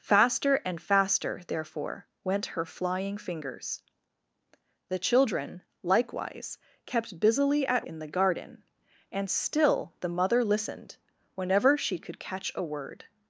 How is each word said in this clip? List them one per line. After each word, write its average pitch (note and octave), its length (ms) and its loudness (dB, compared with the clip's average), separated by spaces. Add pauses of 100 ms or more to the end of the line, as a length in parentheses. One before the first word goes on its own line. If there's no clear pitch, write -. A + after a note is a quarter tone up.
Faster A#3+ 540 4 (100)
and F3 160 -4
faster, G3 640 2
therefore, D#3+ 600 -6 (160)
went G3+ 240 -2
her E3+ 180 -4
flying F#3+ 520 -4
fingers. D#3+ 680 -8 (1040)
The F#3 80 -2
children, F3+ 640 0 (220)
likewise, - 760 -2 (300)
kept A3 320 -4
busily C#4 480 2
at - 200 -2
in E3 160 -10
the D#3 100 -8
garden, F3+ 540 0 (500)
and G3 160 -2
still G#3+ 640 2 (100)
the F3+ 60 -2
mother F#3 360 2
listened, G#3 540 -2 (360)
whenever G3+ 420 4
she F#3+ 220 -4
could D#3+ 220 -10
catch - 340 -6
a - 80 -4
word. D3 440 -6 (240)